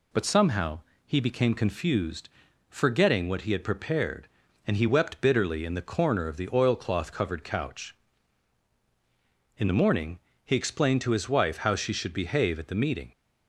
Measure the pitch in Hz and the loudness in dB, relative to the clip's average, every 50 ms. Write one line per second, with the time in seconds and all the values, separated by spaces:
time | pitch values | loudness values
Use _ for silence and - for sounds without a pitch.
0 | _ _ _ 110 - - - 202 208 165 110 98 85 80 76 76 - _ _ _ | _ _ _ -4 -2 2 4 4 4 4 2 0 -2 -2 -4 -8 -12 _ _ _
1 | _ _ - 143 120 120 - - 123 117 110 - 113 101 - - - 175 143 104 | _ _ -2 0 0 -2 0 2 2 2 2 2 0 0 0 -2 -2 0 0 0
2 | 87 80 78 - - - _ _ _ _ _ _ _ _ - - - 131 117 139 | 0 -2 -6 -10 -14 -18 _ _ _ _ _ _ _ _ -4 0 0 2 4 4
3 | 196 196 131 95 87 87 95 92 - 107 101 90 - - 101 - - - 160 156 | 4 4 4 2 0 -2 -2 -2 0 -2 -2 -2 0 -2 -4 -4 -2 -4 -2 -2
4 | 110 73 - 71 - _ _ _ _ _ _ _ _ - 104 101 117 110 123 151 | -2 -2 -4 -10 -16 _ _ _ _ _ _ _ _ -4 0 2 2 4 4 2
5 | 165 - - _ - 131 135 117 101 85 80 80 82 85 87 90 - - - - | 2 0 -6 _ 2 4 4 4 2 0 -2 -4 -4 -4 -6 -6 -6 -6 -2 0
6 | 170 156 120 95 82 80 76 82 90 - - 127 131 127 120 - - - 92 87 | 2 2 2 0 -2 -4 -4 -6 -6 -2 2 2 4 4 2 0 -2 -2 -2 -2
7 | 78 - - - 104 87 90 78 - - - 90 73 64 - - - - - _ | -2 -4 -4 -4 -4 -4 -4 -8 -6 -6 -4 -4 -4 -6 -10 -14 -14 -16 -16 _
8 | _ _ _ _ _ _ _ _ _ _ _ _ _ _ _ _ _ _ _ _ | _ _ _ _ _ _ _ _ _ _ _ _ _ _ _ _ _ _ _ _
9 | _ _ _ _ _ _ _ _ _ _ _ - 110 92 90 131 190 220 160 90 | _ _ _ _ _ _ _ _ _ _ _ -2 -2 0 2 4 4 2 2 0
10 | 78 80 87 - _ _ _ _ _ - 135 123 - - - - 151 131 135 131 | -2 -6 -10 -14 _ _ _ _ _ -2 -2 0 0 -4 0 2 2 4 4 2
11 | - 127 117 107 - 113 135 135 101 80 76 - - 110 101 92 - - 104 - | 2 0 0 0 0 0 0 2 2 0 -2 -2 0 0 0 0 -2 -4 -4 -4
12 | - 95 87 98 90 - 135 147 123 90 82 78 82 - 92 101 131 156 127 87 | -6 -6 -4 -4 -4 -2 0 0 0 0 -2 -4 -6 -4 -2 -2 -2 -2 -2 -6
13 | 67 62 _ _ _ _ _ _ _ | -8 -14 _ _ _ _ _ _ _